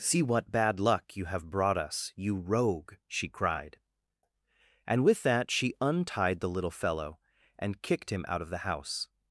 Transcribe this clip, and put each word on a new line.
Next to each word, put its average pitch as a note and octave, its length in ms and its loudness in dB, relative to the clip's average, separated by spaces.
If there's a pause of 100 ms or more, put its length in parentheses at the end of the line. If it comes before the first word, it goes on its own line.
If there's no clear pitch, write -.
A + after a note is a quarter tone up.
"See E3+ 220 2
what A#2 280 2
bad A2 300 2
luck G2+ 380 2
you F#2+ 80 -4
have E2 240 -6
brought F#2+ 280 2
us, - 380 -4
you G2 220 -2
rogue!" F#2+ 580 0 (120)
she - 220 -4
cried. D#2 500 -2 (1040)
And A#2+ 180 2
with G#3 200 4
that A#2+ 260 2
she - 320 0
untied C3 580 0
the F#2 100 -2
little F2+ 200 0
fellow D#2+ 480 -4 (400)
and G2+ 240 -4
kicked - 300 -2
him F#2+ 160 -2
out E2+ 160 -2
of D#2+ 80 -10
the F2 80 -6
house. D#2+ 500 -6 (220)